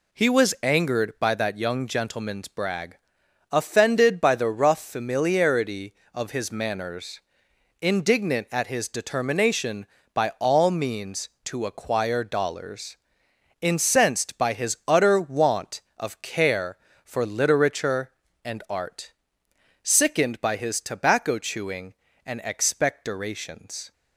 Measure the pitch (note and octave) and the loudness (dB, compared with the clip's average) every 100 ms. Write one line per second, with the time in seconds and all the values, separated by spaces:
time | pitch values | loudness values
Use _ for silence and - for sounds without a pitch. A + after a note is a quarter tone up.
0 | _ - A#3 B3+ B3 - B2+ D3+ E3 A#2+ | _ 0 4 6 4 2 0 2 2 0
1 | A2 - A2+ A2 G#2+ G#2 A2+ B2+ B2 B2 | 0 0 0 2 -2 -2 -2 -2 -4 -4
2 | A2+ A#2+ G#2+ G2+ - - G2 F2 E2+ - | -4 -6 -8 -8 -10 -8 -6 -6 -10 -16
3 | _ _ _ _ _ D3+ - G#3+ A3 A#3 | _ _ _ _ _ -2 2 4 4 6
4 | A#3 F#3 D3 B2 A#2 A2 C#3+ D#3 - C3 | 4 4 2 2 0 2 2 2 -4 -10
5 | A#2+ B2+ E3 F#3 E3 B2 G#2+ G2 G2+ _ | -4 -2 0 2 2 2 -2 -6 -10 _
6 | _ A#2+ A2+ C3+ A2 A2 A2 G2 F2+ F2 | _ -10 -6 -6 -6 -4 -4 -4 -8 -10
7 | - - _ _ _ _ _ _ E3+ G3 | -14 -18 _ _ _ _ _ _ -2 0
8 | E3 A#3+ G3 B2 G#2 B2 A#2 B2+ A2 A#2 | 2 2 2 -2 -2 -4 -4 -6 -6 -8
9 | - C3+ B2+ D#3+ A3+ - A#2+ G#2 G2+ _ | -6 -4 -2 2 2 0 -6 -8 -12 _
10 | _ - A2 - B2+ D3 F3+ F3 C3+ A2 | _ -2 -2 0 2 4 4 2 -2 -4
11 | G2 G2 - _ - B2+ G#2+ - - A2+ | -8 -10 -12 _ -10 -6 -6 -8 -2 0
12 | A2+ A#2+ A2 G#2 F#2 E2+ F#2 G2+ - - | 2 -2 -2 -2 -2 -4 -12 -12 -14 -16
13 | _ _ _ _ _ _ E3+ E3+ - C4+ | _ _ _ _ _ _ 0 0 4 4
14 | G#3 A#2 - - A#2+ G#2+ A#2+ - - E3 | 4 2 -6 -2 -2 0 -4 -4 2 6
15 | G3+ G3 D3 C3+ D3+ G#2 - - _ - | 6 4 2 2 2 2 -4 -16 _ -10
16 | A2 - - - D#3 G#2 F2+ - _ _ | -10 -10 -8 2 2 2 -4 -10 _ _
17 | _ B2+ A2+ G#2+ C#3+ D3 D3 - C#3+ C3 | _ -4 -4 0 4 6 4 2 -2 -2
18 | C3 _ _ _ A#2+ A2+ - G2 F2+ - | -4 _ _ _ -10 -10 -6 -6 -6 -10
19 | - _ _ _ _ _ _ _ - - | -18 _ _ _ _ _ _ _ 0 2
20 | D4 D4+ B2+ A#2 A2 G#2 A#2 G#2+ - A#2 | 2 0 -2 -2 -4 -2 -4 -6 -8 0
21 | C#3+ A#3 - A#2 - A2+ G2 F#2 F#2 _ | 2 2 0 -4 -4 -8 -8 -8 -12 _
22 | _ _ - A#2 G#2 G2+ - - C#3+ - | _ _ -10 -8 -8 -2 -4 0 -2 0
23 | - G2 G#2 G2+ - E2 G2+ - - _ | -8 -6 -6 -8 -12 -14 -14 -14 -14 _
24 | _ | _